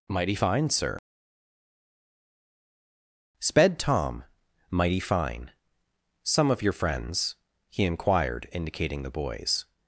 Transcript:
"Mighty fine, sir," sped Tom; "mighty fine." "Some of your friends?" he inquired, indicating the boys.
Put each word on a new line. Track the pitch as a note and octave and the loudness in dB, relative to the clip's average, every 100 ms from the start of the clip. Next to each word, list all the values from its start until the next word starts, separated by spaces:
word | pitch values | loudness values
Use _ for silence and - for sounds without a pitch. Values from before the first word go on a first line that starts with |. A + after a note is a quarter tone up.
| _ | _
"Mighty | G2 F2+ | -2 0
fine, | G#2 F#2 A2 D#3 | 0 0 2 0
sir," | - C2+ G1+ _ _ _ _ _ _ _ _ _ _ _ _ _ _ _ _ _ _ _ _ _ _ _ _ | -2 -2 -6 _ _ _ _ _ _ _ _ _ _ _ _ _ _ _ _ _ _ _ _ _ _ _ _
sped | - - F#3 E3+ | 2 6 6 4
Tom; | - A#2+ C#2 A#1 - _ _ _ _ | 0 0 0 -6 -14 _ _ _ _
"mighty | F2+ F2 F#2 | 2 2 2
fine." | - F#2 C#2+ A#1 B1 _ _ _ _ _ _ _ | 0 0 0 -6 -14 _ _ _ _ _ _ _
"Some | - - C#3+ | -2 2 2
of | A#2+ | 4
your | G#2 | 2
friends?" | - F2 C2+ A#1 - - - _ _ _ | 2 -2 -2 -4 -4 -6 -8 _ _ _
he | - | 0
inquired, | F#2+ E2 - F#2 C2+ A#1+ - | 0 2 2 2 2 -4 -8
indicating | F2 D#2+ - D#2 C#2+ | -6 -6 -4 -4 -4
the | C2+ | -6
boys. | C#2+ C#2 A1 - - - _ | -4 -6 -6 -4 -4 -6 _